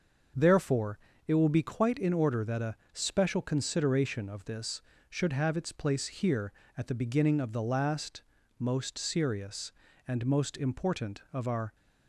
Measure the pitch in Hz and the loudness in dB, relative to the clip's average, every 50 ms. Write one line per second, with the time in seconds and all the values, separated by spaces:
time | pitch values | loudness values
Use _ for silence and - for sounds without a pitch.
0 | _ _ _ _ _ _ - 131 147 170 190 185 - - 135 117 107 104 101 - | _ _ _ _ _ _ 0 4 6 8 8 6 6 2 0 0 0 -4 -8 -10
1 | _ _ _ _ _ - 156 156 160 156 151 160 - - - - 220 233 247 - | _ _ _ _ _ 0 4 4 4 6 4 2 2 0 0 2 2 2 2 0
2 | 196 175 175 170 156 147 120 113 107 104 117 117 117 113 110 _ _ _ _ - | 0 0 2 2 2 2 2 0 -2 -2 -2 -2 -4 -6 -6 _ _ _ _ -8
3 | - - - 202 190 175 - 190 - - 160 143 127 - - 175 147 139 131 135 | -8 -2 2 2 0 2 0 -4 -2 0 -2 -2 -2 0 -2 0 2 2 4 2
4 | 139 - - 120 101 98 104 104 - - 113 110 110 - - - _ _ - _ | 2 0 -2 -6 -6 -6 -8 -10 -10 -10 -10 -8 -8 -8 -10 -10 _ _ -20 _
5 | _ _ - - 180 170 135 135 151 160 156 170 - - - - - 147 139 135 | _ _ -4 -2 -2 0 0 0 0 0 0 -2 -6 -8 -12 -2 0 0 0 0
6 | - - - - - 190 139 110 101 98 _ - - - _ - 117 - 135 110 | -2 -8 -6 0 2 2 2 2 -2 -6 _ -16 -20 -16 _ -10 -6 -4 -4 -4
7 | 127 117 117 147 151 151 151 147 135 113 110 120 110 117 127 131 139 147 151 147 | -2 0 2 4 4 4 4 2 0 -2 -4 -4 -2 0 0 0 0 0 -2 -4
8 | - - _ - _ _ _ _ _ _ _ _ 123 120 127 131 123 - _ - | -6 -12 _ -18 _ _ _ _ _ _ _ _ -2 0 0 -2 -4 -6 _ -8
9 | - - - 170 156 135 110 98 98 98 - - - - _ _ _ _ _ _ | -8 -4 -2 0 0 0 -2 -4 -6 -10 -10 -12 -12 -12 _ _ _ _ _ _
10 | _ - 127 120 117 131 139 143 139 - - - 143 131 123 - - 185 170 - | _ -4 -4 0 2 2 2 2 2 0 -4 -4 -4 -4 -4 -2 -2 -2 -2 -2
11 | 117 101 98 - - _ - 135 117 123 120 113 113 107 _ _ _ _ _ _ | -4 -8 -8 -12 -16 _ -8 -6 -4 -2 -2 -4 -4 -6 _ _ _ _ _ _
12 | _ | _